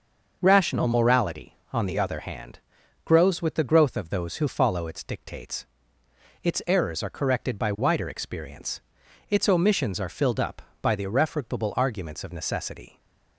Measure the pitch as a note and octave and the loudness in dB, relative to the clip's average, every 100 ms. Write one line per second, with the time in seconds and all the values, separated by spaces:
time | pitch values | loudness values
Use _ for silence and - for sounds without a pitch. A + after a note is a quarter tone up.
0 | _ _ _ _ F3+ G3 - G#2+ A#2+ A#2+ | _ _ _ _ 4 6 4 0 2 4
1 | A#2 B2+ F#2 D2+ B1 _ _ A#2+ G2 F#2+ | 4 4 2 -6 -14 _ _ -2 0 0
2 | F#2+ D#2 F2+ C2+ A#1 - _ _ _ _ | -2 -4 -8 -10 -12 -18 _ _ _ _
3 | - D#3+ F#3 F3 E3 - C3 D#3+ D3+ A2+ | 4 6 6 2 -2 -2 4 4 4 0
4 | E2+ G2 E2+ - D3 - B2 F2+ E2 - | -2 -2 -2 -2 -4 2 0 0 -4 -8
5 | - - - C2+ B1 - - _ _ _ | -10 -10 -8 -12 -10 -12 -12 _ _ _
6 | _ _ _ _ F3 - - F#3 G2+ E2 | _ _ _ _ -4 -2 0 0 0 -4
7 | G#2 - C3+ B2 - G#2+ A2 G2+ C3+ E3 | -6 -2 0 0 -2 -2 -2 0 0 0
8 | E2 - - E2+ D2 C#2+ - - _ _ | -4 -8 -8 -8 -8 -10 -10 -10 _ _
9 | _ - _ G#3 - F3 F#3+ G3+ A2+ F#2 | _ -20 _ 0 2 4 4 2 -2 -2
10 | F2+ - C3+ G#2 E2 - - _ A#2+ G2+ | -6 0 0 2 -4 -6 -20 _ -2 0
11 | G2 A2+ D#3 D#3 - - G#2+ - C3 G2+ | 0 0 0 -2 -4 -4 -2 0 -2 -2
12 | E2 D#2 E2+ D#2+ - F#2 - D#2 A#1+ _ | -8 -8 -8 -8 -4 -4 -6 -12 -16 _
13 | _ _ _ | _ _ _